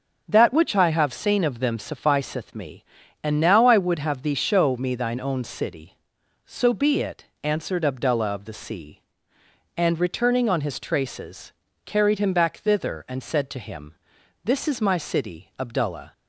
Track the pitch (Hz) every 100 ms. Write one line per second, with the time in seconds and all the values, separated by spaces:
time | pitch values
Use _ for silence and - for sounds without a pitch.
0 | _ _ - 202 233 277 330 208 175 160
1 | 143 - 208 208 160 120 123 117 - 139
2 | 156 143 135 127 - 214 80 90 _ -
3 | - _ 151 151 160 208 247 220 180 160
4 | 151 135 147 139 - 202 147 123 131 123
5 | 117 120 131 131 120 - 113 85 80 _
6 | _ _ _ _ _ - 247 196 294 226
7 | 104 - _ _ 151 156 - 185 156 131
8 | 131 120 107 101 101 107 - 101 73 -
9 | _ _ _ _ _ _ _ - 170 165
10 | 175 - 240 247 240 170 147 - - 151
11 | 135 - 82 92 - _ _ _ - 208
12 | 208 202 202 175 165 - 214 208 117 80
13 | - 127 - 151 135 127 110 80 73 _
14 | _ _ _ _ 196 269 - 262 208 180
15 | - 165 107 85 - - 127 123 107 80
16 | 73 _